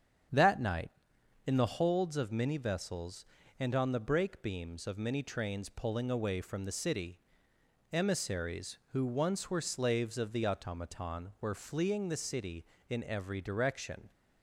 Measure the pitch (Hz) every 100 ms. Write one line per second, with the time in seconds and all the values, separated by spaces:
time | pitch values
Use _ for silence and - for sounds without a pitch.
0 | _ _ _ 123 185 - 113 82 - _
1 | _ _ _ _ - 131 120 - 170 175
2 | 180 147 107 113 127 156 117 92 - 90
3 | 87 - - - - - 131 131 131 123
4 | 107 151 196 - 110 92 85 85 - 101
5 | 113 139 139 - 104 98 98 - 117 110
6 | 123 123 107 92 - 101 95 - 175 123
7 | 85 87 _ _ _ _ _ _ _ 160
8 | 196 190 - 92 85 87 90 - _ 131
9 | 123 123 165 196 - 180 - - 123 117
10 | 117 120 107 117 107 95 - 85 87 -
11 | 87 85 90 - 110 101 - 147 185 208
12 | 190 151 - 131 95 85 - _ _ 120
13 | - 107 92 98 92 101 131 - - -
14 | - _ _ _